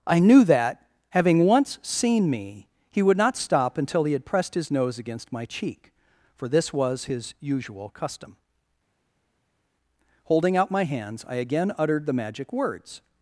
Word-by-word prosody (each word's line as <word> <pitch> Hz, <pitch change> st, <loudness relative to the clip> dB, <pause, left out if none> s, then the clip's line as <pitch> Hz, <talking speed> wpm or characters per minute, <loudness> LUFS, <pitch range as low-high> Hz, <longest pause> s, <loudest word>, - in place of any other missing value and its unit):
I 170 Hz, -, +4 dB
knew 235 Hz, +10 st, +10 dB
that, -, -, +2 dB, 0.2 s
having 175 Hz, -2 st, +4 dB
once 255 Hz, +7 st, +4 dB
seen 230 Hz, -7 st, +1 dB
me, 100 Hz, -5 st, -7 dB, 0.2 s
he 205 Hz, -, 0 dB
would 195 Hz, 0 st, +5 dB
not 245 Hz, +5 st, +2 dB
stop 130 Hz, -2 st, 0 dB
until 155 Hz, +2 st, -1 dB
he 150 Hz, 0 st, -1 dB
had 135 Hz, -1 st, -4 dB
pressed 185 Hz, -3 st, -2 dB
his 165 Hz, -5 st, -4 dB
nose 125 Hz, -3 st, -1 dB
against 120 Hz, -1 st, -11 dB
my 115 Hz, -2 st, -8 dB
cheek, 110 Hz, -, -9 dB, 0.4 s
for 130 Hz, -, -9 dB
this 160 Hz, +4 st, +1 dB
was 130 Hz, -3 st, -2 dB
his 125 Hz, -5 st, -7 dB
usual 120 Hz, -8 st, -7 dB
custom. -, -, -11 dB, 1.9 s
Holding 180 Hz, +3 st, +2 dB
out 190 Hz, +1 st, +2 dB
my 195 Hz, 0 st, +1 dB
hands, 115 Hz, -, -7 dB
I 125 Hz, -, -8 dB
again 150 Hz, +11 st, -2 dB
uttered 155 Hz, -1 st, -1 dB
the 145 Hz, -, -2 dB
magic 120 Hz, +2 st, -6 dB
words. 265 Hz, +2 st, -6 dB
150 Hz, 165 wpm, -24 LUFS, 125-185 Hz, 1.9 s, knew